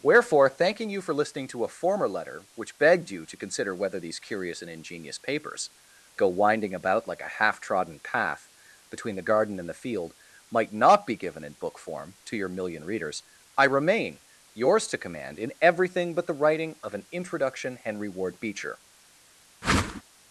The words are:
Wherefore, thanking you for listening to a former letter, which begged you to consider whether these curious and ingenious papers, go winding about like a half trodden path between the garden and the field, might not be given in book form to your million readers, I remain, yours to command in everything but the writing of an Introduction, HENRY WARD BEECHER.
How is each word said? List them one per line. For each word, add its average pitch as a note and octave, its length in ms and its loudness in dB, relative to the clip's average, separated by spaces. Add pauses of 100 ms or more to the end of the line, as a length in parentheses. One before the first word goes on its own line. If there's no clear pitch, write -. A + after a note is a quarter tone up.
Wherefore, D3+ 460 8
thanking G#3 400 0
you G3+ 100 -4
for F3+ 140 -4
listening C#3+ 360 -4
to A#2+ 140 -4
a G#2 80 -2
former F3 380 0
letter, E2+ 460 -8
which - 240 -12
begged E3+ 320 6
you F2 160 -8
to - 100 -16
consider G2+ 380 -4
whether F#2+ 240 -2
these E2 200 -8
curious F2+ 440 -8
and E2+ 80 -12
ingenious D#2+ 480 -12
papers, - 500 -6 (480)
go G2+ 100 4
winding G#2 460 4
about F#2 340 0
like - 140 -8
a - 160 -10
half G#2+ 240 2
trodden E2+ 380 -2
path F#2 500 -4 (400)
between A2 260 -8
the F#2 60 -8
garden G#2+ 380 2
and F2 100 -8
the D#2+ 60 -10
field, F#2+ 400 -6 (340)
might A2 240 0
not E3 320 6
be A#2 100 -2
given D#2+ 280 -8
in D2 100 -14
book D#2+ 240 -8
form D#2+ 380 -12 (100)
to A#2+ 120 -8
your F#2+ 120 -4
million F2+ 340 -8
readers, E2 380 -6 (360)
I C#3 80 8
remain, C#3 560 2 (340)
yours D#3+ 320 4
to - 100 -4
command D2 400 -10
in A2 240 -6
everything F3 540 2
but E3+ 100 0
the E3+ 100 -4
writing D#3 460 0
of G#2 140 -8
an G2 160 -8
Introduction, C#3+ 640 -6
HENRY G#2 320 -6
WARD F#2 300 -6
BEECHER. G2 400 -8 (1500)